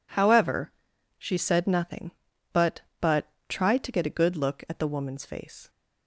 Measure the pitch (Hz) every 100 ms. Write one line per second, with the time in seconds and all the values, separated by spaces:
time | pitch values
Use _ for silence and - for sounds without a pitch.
0 | _ - 202 233 175 90 156 _ _ _
1 | _ _ - 180 - 175 180 180 175 -
2 | 170 _ _ _ _ 175 170 - _ _
3 | 165 156 - _ _ - 190 254 262 185
4 | 151 - 170 180 139 - - 165 151 147
5 | 139 135 - - - - - _ _ _